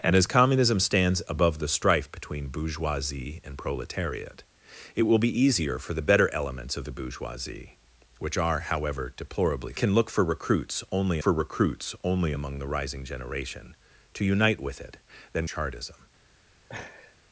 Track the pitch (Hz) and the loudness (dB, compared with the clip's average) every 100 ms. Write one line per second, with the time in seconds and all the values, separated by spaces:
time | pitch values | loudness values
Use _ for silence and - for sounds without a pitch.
0 | - 92 92 131 131 131 117 104 - 98 | 4 4 6 6 6 6 4 2 2 4
1 | 92 90 - 78 85 78 76 - 98 82 | 4 2 -2 2 2 2 -2 2 2 2
2 | 69 - - 73 69 69 80 78 78 73 | 0 -12 -8 -6 -6 -4 -4 -2 -2 -2
3 | 71 69 64 80 - 69 - 69 60 - | -4 -6 -8 -10 -12 -8 -6 -6 -6 -4
4 | 85 57 50 - - _ - - - - | -4 -4 -10 -16 -20 _ -20 -20 -8 0
5 | 110 113 117 113 139 92 73 64 - 80 | 4 6 4 4 4 4 0 -4 -4 -2
6 | 76 101 98 76 71 65 60 - 67 62 | 4 6 6 2 -4 -4 -6 -6 -6 -8
7 | 65 - 58 58 - 50 - _ _ _ | -8 -8 -10 -8 -10 -10 -14 _ _ _
8 | _ _ 78 90 85 78 - 78 76 67 | _ _ -4 0 0 0 -2 -2 -2 -2
9 | 62 - 76 - 87 69 57 - 107 104 | -6 -8 -8 0 0 0 -6 -2 2 2
10 | 110 - 85 80 - 95 - - - 95 | 2 2 2 0 2 0 0 -8 -4 0
11 | 95 82 95 80 78 - 92 - - - | 0 2 2 2 -2 0 0 0 -10 -4
12 | 90 92 82 71 71 69 69 73 71 71 | -2 0 0 -2 -6 -6 -4 -4 -4 -8
13 | 65 64 62 69 65 - 55 - _ _ | -10 -10 -8 -8 -8 -12 -16 -20 _ _
14 | _ - 98 98 110 101 69 - 64 - | _ -2 2 4 4 2 -4 -8 -14 -18
15 | _ - - 85 80 - 71 62 - - | _ -20 -6 -4 -4 -4 -6 -6 -14 -16
16 | _ _ _ _ _ _ _ - - - | _ _ _ _ _ _ _ -14 -14 -18
17 | - _ _ | -20 _ _